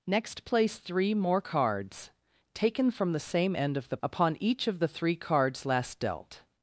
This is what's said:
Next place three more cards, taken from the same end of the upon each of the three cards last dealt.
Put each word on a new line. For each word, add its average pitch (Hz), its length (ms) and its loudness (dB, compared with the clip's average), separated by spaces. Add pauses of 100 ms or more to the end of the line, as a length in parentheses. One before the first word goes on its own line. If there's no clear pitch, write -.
Next 208 380 -2
place 226 320 2
three 185 360 0
more 190 280 2
cards, 107 720 -2 (440)
taken 233 360 2
from 180 220 0
the 156 60 0
same 180 360 0
end 143 220 0
of 131 120 -6
the 127 140 -4
upon 165 360 0
each 233 280 -2
of 190 120 -4
the 160 100 0
three 170 280 -2
cards 135 480 0
last 127 340 -2
dealt. - 440 -6 (200)